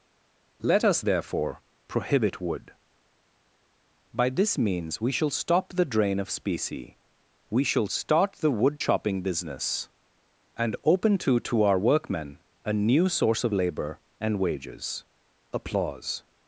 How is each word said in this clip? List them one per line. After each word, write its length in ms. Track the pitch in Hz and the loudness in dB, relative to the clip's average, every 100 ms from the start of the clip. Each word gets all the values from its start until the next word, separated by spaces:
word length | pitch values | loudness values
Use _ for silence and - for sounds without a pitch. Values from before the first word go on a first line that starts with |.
| _ _ _ _ _ _ | _ _ _ _ _ _
Let 220 | 117 196 | 2 4
us, 160 | 214 175 | 4 2
therefore, 640 | 104 90 - 85 76 - _ _ - | 2 0 0 -2 -2 -6 _ _ -6
prohibit 540 | 117 - 139 107 - | -6 0 2 2 -2
wood. 320 | 90 76 - _ _ _ _ _ _ _ _ _ _ _ _ _ _ | -6 -6 -8 _ _ _ _ _ _ _ _ _ _ _ _ _ _
By 160 | 117 127 | 0 0
this 300 | 127 214 - | 2 0 2
means 420 | 107 87 80 - | 0 0 -4 -4
we 120 | 117 | -2
shall 180 | - 151 | 0 -2
stop 440 | - - 175 - | -2 0 0 0
the 100 | 180 | -2
drain 340 | 160 110 101 98 | 0 2 2 0
of 100 | 98 | -4
specie, 680 | - 101 85 - 69 58 _ _ _ _ _ _ | -4 -4 -4 -4 -8 -10 _ _ _ _ _ _
we 140 | 113 | -2
shall 240 | 139 131 104 | 0 0 -2
start 460 | - - 156 196 | -4 0 2 2
the 180 | - 156 | 0 0
wood 300 | 110 127 147 | 2 0 0
chopping 420 | - 101 104 95 | 0 0 0 -2
business, 720 | 92 87 87 65 - - - _ _ _ _ _ _ - | -2 -4 -6 -6 -6 -6 -10 _ _ _ _ _ _ -4
and 180 | 117 104 | -4 0
open 360 | 156 185 220 196 | 2 4 2 2
to 220 | - 120 | 2 2
to 220 | - 117 | 2 2
our 160 | 104 95 | 4 4
workmen 600 | 107 147 - 85 73 73 _ _ | 4 2 0 -4 -4 -14 _ _
a 80 | 107 | -4
new 380 | 107 107 143 185 | 0 2 4 2
source 340 | - 113 113 | 2 0 2
of 100 | 117 | 0
labor 480 | 98 90 80 76 78 _ _ | 0 0 -2 -6 -8 _ _
and 180 | 110 101 | -4 0
wages. 680 | 92 73 67 58 - - _ _ _ _ _ | 0 -2 -8 -10 -10 -10 _ _ _ _ _
Applause. 720 | 120 - 101 85 67 - - _ _ | -8 -4 -2 -2 -6 -10 -12 _ _